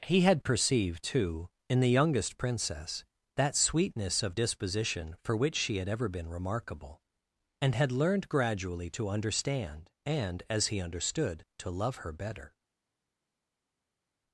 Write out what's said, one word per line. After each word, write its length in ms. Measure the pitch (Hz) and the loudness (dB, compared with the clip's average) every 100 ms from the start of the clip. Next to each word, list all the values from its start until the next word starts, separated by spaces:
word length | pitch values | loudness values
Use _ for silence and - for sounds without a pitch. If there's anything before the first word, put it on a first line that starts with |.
He 180 | - 185 | 4 6
had 220 | 180 160 | 6 6
perceived, 600 | - 120 - 127 95 85 | 2 2 4 4 2 -2
too, 460 | - 135 90 82 87 _ _ | -2 0 0 -2 -8 _ _
in 100 | 127 | 4
the 100 | 127 | 6
youngest 480 | 123 160 127 - - | 6 4 2 -2 -4
princess, 680 | 123 117 - 80 80 - - _ _ | -2 -2 -4 -6 -8 -10 -12 _ _
that 200 | - 139 | 0 0
sweetness 680 | - - 151 196 - 95 - | 2 2 2 0 -2 -2 0
of 120 | 101 | 0
disposition 840 | 90 117 - 98 101 113 - 82 87 | 0 -2 0 -2 -2 -2 -4 -8 -8
for 120 | - 110 | -2 0
which 200 | 143 - | 0 0
she 220 | - 101 | -2 -2
had 100 | 92 | -2
ever 200 | 113 113 | -2 -2
been 220 | 90 82 | -4 -6
remarkable, 720 | 85 92 113 - 78 73 78 _ _ _ _ _ _ | -4 -2 -4 -4 -10 -12 -16 _ _ _ _ _ _
and 140 | 135 117 | 0 2
had 160 | 143 | 0
learned 360 | 123 165 202 - | 2 2 0 0
gradually 640 | 143 120 104 92 87 87 | 0 2 0 -4 -4 -6
to 180 | - 104 | -4 -2
understand, 800 | 104 107 - - 139 87 78 82 _ - | 0 0 -2 -2 -4 -4 -10 -16 _ -4
and, 360 | 156 98 90 - | -2 -2 -6 -4
as 180 | 110 - | 0 0
he 120 | 101 | -2
understood, 640 | 87 87 - - 131 80 - - | -4 -4 -4 -2 -2 -4 -14 -10
to 120 | 95 | -8
love 280 | 90 113 135 | -2 -4 -4
her 140 | 85 | -10
better. 440 | 80 101 107 - _ _ _ _ _ _ _ _ _ _ _ _ _ _ _ _ _ _ | -8 -8 -8 -16 _ _ _ _ _ _ _ _ _ _ _ _ _ _ _ _ _ _